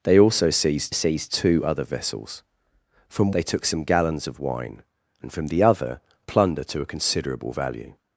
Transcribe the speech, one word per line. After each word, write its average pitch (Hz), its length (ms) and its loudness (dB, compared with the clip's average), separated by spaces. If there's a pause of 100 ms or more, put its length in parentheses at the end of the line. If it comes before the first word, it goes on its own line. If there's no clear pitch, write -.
They 95 160 8
also 104 300 6
seized 73 460 -2
seized - 440 -2
two 82 320 2
other 71 200 -2
vessels; 55 580 -10 (640)
from 101 240 2
they 87 100 0
took - 240 -4
some 80 180 -2
gallons 82 440 0
of 65 120 -12
wine, 60 420 -8 (400)
and 67 100 -14
from 80 160 -6
the 82 160 2
other, 65 360 4 (260)
plunder 87 380 2
to 73 180 -6
a 65 40 -4
considerable 67 680 -6
value. 60 420 -8 (240)